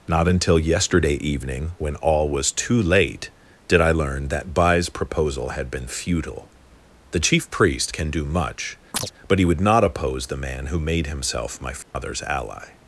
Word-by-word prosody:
Not 85 +1 +2
until 90 -2 +4
yesterday 80 -2 +3
evening, 70 +1 -5
when 75 -2 -5
all 75 -2 +2
was 70 -1 +1
too 120 -1 +1
late, 85 - +2 0.4
did 90 - +6
I 80 0 +5
learn 70 -3 -2
that - - -5
Bai's 85 -1 +4
proposal 75 -3 -3
had 65 -2 -7
been 65 - -8
futile. 85 +4 -5 0.6
The - - 0
chief - - +3
priest - - +2
can 75 - -4
do 75 0 -3
much, 80 +3 -4 0.5
but 95 - +4
he 95 - +5
would 85 +1 +2
not 105 +3 +5
oppose 65 -9 -2
the - - -7
man 65 0 -8
who 85 +1 -3
made 80 +1 -1
himself 70 -3 -4
my - - -8
father's - - -8
ally." - - -6
80 Hz, 170 wpm, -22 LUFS, 70-85 Hz, 0.6 s, did